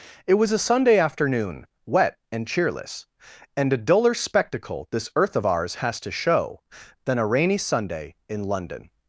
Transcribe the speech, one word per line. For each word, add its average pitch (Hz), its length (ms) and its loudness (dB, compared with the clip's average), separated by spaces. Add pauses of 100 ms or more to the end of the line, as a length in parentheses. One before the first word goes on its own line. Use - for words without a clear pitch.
(240)
It 180 80 4
was 208 180 4
a 220 60 2
Sunday 240 400 4
afternoon, 123 680 0 (180)
wet 156 320 2 (140)
and 113 160 -4
cheerless: 127 580 -4 (500)
and 135 160 0
a 135 60 2
duller 202 380 4
spectacle - 760 -4
this 113 240 -4
earth 185 200 0
of 104 100 0
ours 87 320 0
has 117 240 -4
to 101 100 -10
show 131 520 -2 (420)
than 131 140 -2
a 113 80 0
rainy 160 320 2
Sunday 85 580 -4 (140)
in 104 140 -6
London. 90 460 -6 (180)